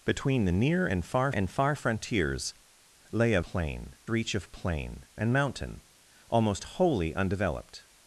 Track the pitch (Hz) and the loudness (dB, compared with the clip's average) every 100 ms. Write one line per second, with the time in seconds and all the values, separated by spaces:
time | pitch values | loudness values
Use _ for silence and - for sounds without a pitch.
0 | - - 139 135 95 90 131 175 180 92 | 0 0 0 2 4 4 4 2 0 -2
1 | - 127 135 113 92 - 139 147 123 110 | 0 0 0 0 -2 0 0 0 -2 -2
2 | - 110 73 67 - - - - - - | -2 0 0 -2 -6 -10 -20 -20 -20 -20
3 | - 107 117 98 80 92 78 60 58 - | -6 0 4 2 0 -2 -2 -4 -10 -14
4 | - 113 113 104 - - 98 78 60 55 | -4 -2 0 -4 -6 -6 -2 -2 -4 -10
5 | - - 110 135 143 - 64 55 - - | -14 -2 2 2 0 -4 -8 -10 -18 -20
6 | - - - 117 110 98 - - 180 117 | -20 -20 0 2 4 0 -6 2 2 4
7 | 80 80 95 95 98 64 - - - - | 0 0 0 2 0 -2 -8 -20 -20 -20